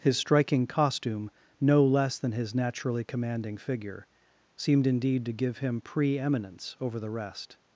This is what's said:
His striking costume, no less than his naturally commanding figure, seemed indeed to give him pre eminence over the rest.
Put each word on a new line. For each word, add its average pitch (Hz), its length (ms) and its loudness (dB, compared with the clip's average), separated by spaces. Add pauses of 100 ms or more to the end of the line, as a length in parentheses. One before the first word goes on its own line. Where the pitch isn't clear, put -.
His 131 160 4
striking 147 480 2
costume, 117 640 -2 (300)
no 143 260 6
less 135 320 2
than 127 140 -2
his 110 240 -4
naturally 120 480 -2
commanding 117 520 -6
figure, 104 520 -8 (500)
seemed 139 300 2
indeed 131 380 0
to 120 60 -4
give 117 280 -4
him 120 200 -2
pre 139 380 -2
eminence 127 640 -4
over 117 180 -4
the 107 120 -6
rest. 107 460 -10 (180)